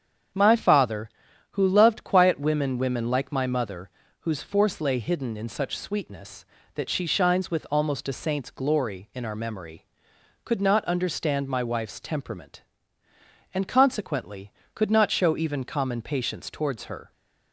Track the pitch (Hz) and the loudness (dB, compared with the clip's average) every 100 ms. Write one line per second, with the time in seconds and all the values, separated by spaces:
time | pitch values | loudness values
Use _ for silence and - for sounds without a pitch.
0 | _ _ _ 196 208 226 - 147 120 107 | _ _ _ 2 4 6 6 6 4 0
1 | 113 _ _ _ _ - 190 196 226 220 | -6 _ _ _ _ 0 4 6 6 4
2 | - 185 180 151 143 151 139 123 127 123 | 2 6 6 4 0 0 0 0 0 0
3 | 117 127 143 139 127 123 117 90 95 _ | 0 -2 0 -2 0 -2 -2 -6 -12 _
4 | _ _ 165 147 - 202 208 - 147 127 | _ _ -4 -4 -2 0 0 0 -2 -2
5 | 110 170 127 107 117 - 135 - - 208 | -2 -4 -4 -6 -6 -6 -6 -6 -4 -6
6 | - 98 98 - _ _ _ - 139 - | -6 -14 -14 -18 _ _ _ -8 -6 -4
7 | 175 - 180 180 185 165 - 151 151 139 | -4 0 2 2 0 -4 0 0 0 -2
8 | - 127 156 147 - - 135 151 120 95 | -4 -6 -4 -4 -6 -6 0 0 0 -6
9 | 101 127 117 107 113 101 82 82 _ _ | -10 -8 -6 -4 -6 -6 -10 -14 _ _
10 | _ _ _ _ - 208 196 208 - 180 | _ _ _ _ -4 0 2 2 2 -2
11 | 180 - 156 139 135 131 123 117 113 - | -2 -2 -2 -2 -2 -4 -2 -4 -4 -10
12 | - 151 - 95 73 - _ _ _ _ | -6 -6 -6 -10 -10 -20 _ _ _ _
13 | _ _ _ _ _ 190 190 254 269 - | _ _ _ _ _ -6 0 4 4 4
14 | - 135 - 101 101 _ _ - 202 220 | -4 -4 -4 -12 -12 _ _ -2 2 4
15 | 214 - 175 151 160 143 127 151 131 120 | 4 2 2 2 -2 -4 -4 -2 -2 -4
16 | - 143 - 92 - - 151 123 - 80 | -4 -4 -4 -8 -12 -4 -4 -4 -8 -10
17 | - _ _ _ _ | -12 _ _ _ _